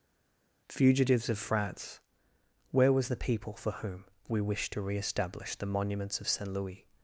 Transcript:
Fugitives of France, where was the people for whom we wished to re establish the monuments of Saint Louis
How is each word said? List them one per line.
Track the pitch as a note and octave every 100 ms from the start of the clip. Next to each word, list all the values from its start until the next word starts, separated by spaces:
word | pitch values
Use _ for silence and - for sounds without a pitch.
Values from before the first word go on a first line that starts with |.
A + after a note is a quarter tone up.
| _ _ _ _ _ _ _
Fugitives | - C3 C3 B2+ B2 -
of | G#2+
France, | - A2 G2+ - - - _ _ _ _ _ _ _
where | C3 C3+
was | C3+ B2
the | B2
people | - A2+ -
for | - A2
whom | - G#2 F#2 - _ -
we | A2
wished | G#2 G2+ -
to | G#2+
re | G2 G2+
establish | - - F2+ G2 -
the | - G2+
monuments | G2 G2+ G2+ G2 -
of | G#2
Saint | - G2+
Louis | G2 F#2+ F#2 _ _